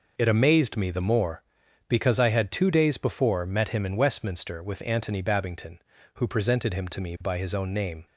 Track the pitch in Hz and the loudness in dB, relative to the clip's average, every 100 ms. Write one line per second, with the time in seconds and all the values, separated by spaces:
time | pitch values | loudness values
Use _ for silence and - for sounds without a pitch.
0 | _ - 113 107 139 160 131 - 92 90 | _ 0 4 6 6 4 2 0 -2 -2
1 | 92 117 87 80 _ _ _ _ _ 120 | 0 2 0 -6 _ _ _ _ _ 0
2 | 131 117 120 113 104 - 190 160 156 139 | 2 2 4 2 0 0 2 4 2 2
3 | 120 - 123 92 90 101 110 107 98 98 | -4 0 0 2 0 0 0 -2 -2 0
4 | 139 - 104 90 - 85 92 95 - 113 | 0 0 -4 -4 -6 -8 -8 -8 -2 -2
5 | 110 98 95 101 92 87 82 82 _ _ | -2 -4 0 0 -2 -10 -12 -18 _ _
6 | - - 120 113 104 123 117 92 90 - | -20 -6 -2 0 2 0 0 -4 -4 -6
7 | 90 87 95 90 92 98 95 101 95 82 | -6 -6 -4 -4 -2 -2 -2 -2 -4 -8
8 | - | -16